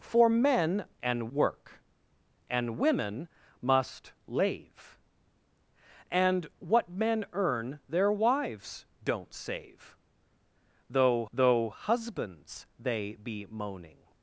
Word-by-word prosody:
For 235 0 +6
men 230 - +3
and 120 -2 -2
work, 145 - -1 0.6
and 120 -2 -2
women 170 - +1 0.3
must 130 +1 +1 0.2
lave, - - -3 1.1
And 185 -2 +3
what 230 -4 +2
men 220 +3 0
earn 145 - -1
their 190 +7 +3
wives 215 - 0 0.2
don't - - -3
save, - - -9 0.9
Though 125 -2 +3
Though 120 -2 +4
husbands 205 - -4
they 110 -4 -3
be 105 -1 -8
moaning. 95 -7 -10
130 Hz, 95 wpm, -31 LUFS, -, 1.1 s, For